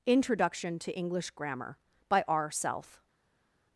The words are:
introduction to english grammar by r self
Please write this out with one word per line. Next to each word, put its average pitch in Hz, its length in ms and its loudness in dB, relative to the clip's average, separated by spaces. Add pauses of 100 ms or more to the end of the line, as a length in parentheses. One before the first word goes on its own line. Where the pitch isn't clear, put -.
introduction 190 720 2
to - 180 -6
english 175 320 -2
grammar 135 480 -6 (300)
by 196 180 4
r 156 240 0
self - 540 -6 (760)